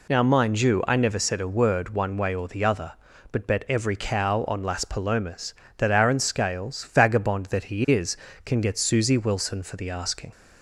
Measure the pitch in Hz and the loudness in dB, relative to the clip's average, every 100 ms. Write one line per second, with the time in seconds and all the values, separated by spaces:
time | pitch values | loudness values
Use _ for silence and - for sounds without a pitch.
0 | - 131 123 139 117 107 127 98 - 123 | 2 2 4 4 4 2 2 2 2 2
1 | 120 101 - 101 92 101 117 90 90 104 | 2 0 -2 -2 -2 2 2 2 -2 -4
2 | 95 98 95 92 90 98 104 98 80 - | -2 -2 -2 -2 -6 0 0 0 -6 -14
3 | - - - 117 - 101 - 127 110 98 | -20 -20 -8 -6 0 -2 0 -2 0 -4
4 | - 107 98 107 - 104 95 90 - - | -2 0 2 0 0 -4 -4 -4 -4 -4
5 | 98 113 90 - - - - - 110 104 | -2 -2 -2 -8 -14 -14 -20 -2 2 4
6 | 113 135 - - 98 90 101 - - - | 4 2 -2 -2 -2 -4 -8 -10 0 4
7 | 117 113 104 98 92 98 - 101 127 120 | 4 4 2 -2 -2 -4 -4 -2 2 2
8 | 85 - - - - 123 107 - - 117 | 0 -8 -12 -18 -4 0 0 -2 0 2
9 | 113 127 107 95 - 98 90 - 90 90 | 2 2 2 -2 -4 -6 -8 -8 -8 -6
10 | 90 - 104 - - - | -6 -8 -12 -18 -20 -20